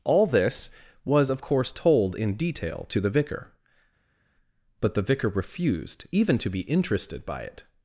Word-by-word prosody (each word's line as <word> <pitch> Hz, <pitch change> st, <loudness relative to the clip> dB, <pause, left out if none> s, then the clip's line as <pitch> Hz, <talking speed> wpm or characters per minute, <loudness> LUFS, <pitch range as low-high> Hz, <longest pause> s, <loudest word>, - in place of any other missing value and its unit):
All -, -, +5 dB
this -, -, +1 dB, 0.4 s
was 140 Hz, 0 st, +4 dB
of 130 Hz, 0 st, -2 dB
course 130 Hz, -4 st, 0 dB
told 100 Hz, -, +3 dB
in 110 Hz, -3 st, -2 dB
detail 105 Hz, -, -4 dB
to 105 Hz, -, +1 dB
the 100 Hz, 0 st, 0 dB
Vicar; 150 Hz, +4 st, -1 dB, 1.3 s
but -, -, 0 dB
the 105 Hz, -, +1 dB
Vicar 125 Hz, +1 st, +1 dB
refused 105 Hz, -, -3 dB
even 195 Hz, -, +3 dB
to 105 Hz, -, -1 dB
be 95 Hz, -1 st, -4 dB
interested 130 Hz, -, -1 dB
by -, -, -7 dB
it. -, -, -14 dB
130 Hz, 160 wpm, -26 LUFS, 100-150 Hz, 1.3 s, All